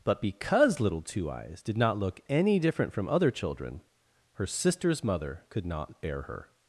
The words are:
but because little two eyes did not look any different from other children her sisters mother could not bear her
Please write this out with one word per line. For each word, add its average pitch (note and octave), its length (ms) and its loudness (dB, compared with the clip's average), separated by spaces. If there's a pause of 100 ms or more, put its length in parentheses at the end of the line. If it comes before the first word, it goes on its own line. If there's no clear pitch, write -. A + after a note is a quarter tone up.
but G#2 180 0
because G3+ 580 2
little E2+ 220 2
two E2 280 -4
eyes B1 320 -10
did G#2+ 180 -4
not A2+ 200 4
look F#2+ 320 -2
any F#3 300 4
different D#3 340 0
from G2+ 160 -2
other E3 220 4
children C#2 500 -6 (520)
her G2 120 -4
sisters - 580 0
mother D#2+ 460 -4
could F#2 160 -4
not D#2+ 360 -6
bear C#2 220 -4
her G1+ 260 -12 (180)